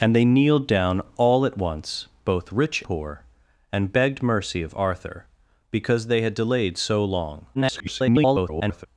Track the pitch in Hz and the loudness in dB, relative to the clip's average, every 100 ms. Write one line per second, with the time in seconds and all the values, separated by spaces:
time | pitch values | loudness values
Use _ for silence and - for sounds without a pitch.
0 | 113 117 120 131 147 151 135 101 92 92 | 4 6 6 6 6 2 2 2 2 0
1 | - - 120 127 135 98 90 78 - - | -4 0 2 4 0 -2 -4 -4 -8 -12
2 | - _ - 92 - 98 156 - - 85 | -12 _ -2 -2 -2 -2 -2 -4 -6 -8
3 | 76 73 - _ _ _ _ 101 98 127 | -8 -14 -20 _ _ _ _ -4 0 2
4 | 135 135 123 110 - 90 80 - 95 87 | 0 0 0 0 -2 -6 -6 -4 -4 -4
5 | - - - _ _ _ _ 110 - 117 | -10 -16 -20 _ _ _ _ -4 0 -2
6 | 110 117 113 104 113 127 98 82 - 107 | 2 0 0 -2 -2 0 -2 -4 -2 0
7 | 101 92 80 76 - 135 131 - - - | 0 -2 -4 -10 -10 -4 -2 -4 -10 -2
8 | 131 123 143 135 90 80 104 - - | 2 4 4 2 -2 -2 -4 -6 -18